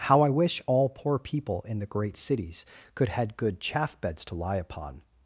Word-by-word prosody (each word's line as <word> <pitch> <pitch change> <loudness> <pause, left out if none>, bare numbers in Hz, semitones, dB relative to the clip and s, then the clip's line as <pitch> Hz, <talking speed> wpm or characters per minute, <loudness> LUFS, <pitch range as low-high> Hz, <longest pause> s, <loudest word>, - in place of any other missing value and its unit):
How 135 +1 +8
I 150 - +7
wish 170 +5 +3
all 130 +1 +4
poor 140 +1 -1
people 150 0 -4
in 110 -1 -4
the 100 - -4
great 105 0 -4
cities 105 - +1 0.3
could - - +2
had 115 -2 -3
good 105 -6 -1
chaff - - -1
beds - - -4
to - - -9
lie 85 +3 -3
upon! 80 -7 -8
115 Hz, 205 wpm, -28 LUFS, 95-140 Hz, 0.3 s, How